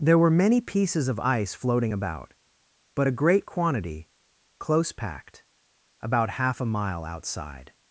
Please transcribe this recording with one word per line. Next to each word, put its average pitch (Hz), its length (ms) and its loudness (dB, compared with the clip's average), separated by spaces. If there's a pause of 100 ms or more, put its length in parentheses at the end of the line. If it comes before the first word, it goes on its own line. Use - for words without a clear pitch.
There 165 140 6
were 165 140 6
many 208 300 4
pieces 185 460 -2
of 113 120 -2
ice 117 360 -2
floating 120 380 0
about, 92 420 -6 (600)
but 139 140 0
a 139 40 2
great 156 360 2
quantity 98 640 -4 (480)
close 160 340 0
packed - 500 -10 (600)
about 117 260 0
half 131 320 -4
a 123 60 -2
mile 101 360 -2
outside. 76 720 -10 (180)